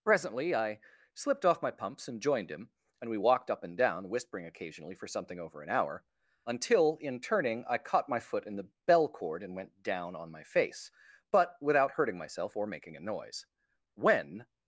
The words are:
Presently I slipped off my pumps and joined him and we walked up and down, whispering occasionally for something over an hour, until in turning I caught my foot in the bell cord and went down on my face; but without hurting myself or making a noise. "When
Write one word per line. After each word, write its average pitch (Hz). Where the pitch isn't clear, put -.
Presently 151
I 107
slipped -
off 170
my 139
pumps 113
and 117
joined 123
him 85
and 117
we 110
walked 123
up 101
and 87
down, 95
whispering 104
occasionally 82
for -
something 90
over 80
an 76
hour, 90
until 156
in 131
turning 123
I 120
caught -
my 120
foot -
in 104
the 98
bell 170
cord 87
and 92
went 95
down 90
on 82
my 78
face; -
but 180
without 143
hurting 117
myself 85
or 104
making 85
a 71
noise. 92
"When 110